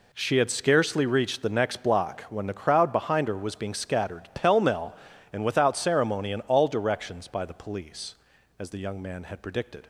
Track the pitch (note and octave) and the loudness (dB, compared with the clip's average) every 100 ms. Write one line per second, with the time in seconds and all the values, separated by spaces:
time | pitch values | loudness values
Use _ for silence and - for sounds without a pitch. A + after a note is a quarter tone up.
0 | _ - - C3 A#2+ - - D3 E3 D#3 | _ -8 2 2 2 2 4 4 4 0
1 | C3 C3 A#2+ - A2 A2 B2 - A#2+ G#2+ | 2 2 0 -2 -2 0 0 0 2 2
2 | E2+ - - G#2+ G2 G2 - D3+ E3+ A2+ | 0 -8 -10 -6 -6 -2 2 4 4 0
3 | - D#3 B2+ G2 G#2 - G#2 G#2 - A#2+ | 0 0 0 -2 -6 -6 -8 -6 -2 -2
4 | G2 E2+ - - F3 G#3+ E3+ F2+ D#2 - | -2 -8 -12 0 4 4 4 0 -6 -12
5 | - - - G#2 G#2+ C3+ C#3+ - F3 E3 | -20 -20 -12 -4 0 4 4 2 0 2
6 | A2+ G2+ G2+ G2+ - C3 D3+ B2+ G#2 G2+ | 2 0 -2 -4 2 4 4 2 0 -2
7 | - F2 - G2 F2+ E2+ - G2+ D#2 - | -4 -12 -8 -6 -6 -10 -8 -8 -10 -14
8 | - - _ _ _ _ G2 G2 G2 G2 | -14 -16 _ _ _ _ -10 -6 -6 -6
9 | F#2 F2+ F2 G2 G2 G#2+ - D2 | -8 -10 -10 -12 -6 -6 -6 -12